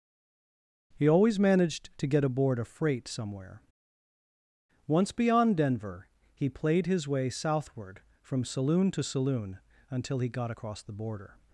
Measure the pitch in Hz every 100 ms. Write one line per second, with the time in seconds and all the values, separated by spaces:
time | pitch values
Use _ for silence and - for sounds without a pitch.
0 | _ _ _ _ _ _ _ _ _ -
1 | 147 165 220 196 202 185 175 - - -
2 | 143 147 139 123 135 123 113 - 160 127
3 | - - 104 101 92 101 _ _ _ _
4 | _ _ _ _ _ _ _ _ - 156
5 | 202 - 233 233 233 170 143 120 101 90
6 | - _ _ _ 139 - 156 170 175 185
7 | 139 139 131 - 160 156 - - 95 104
8 | _ _ - 131 120 - 135 175 190 165
9 | 139 139 131 127 101 92 _ _ _ 127
10 | 123 135 123 123 117 113 113 104 - 104
11 | 110 107 98 - _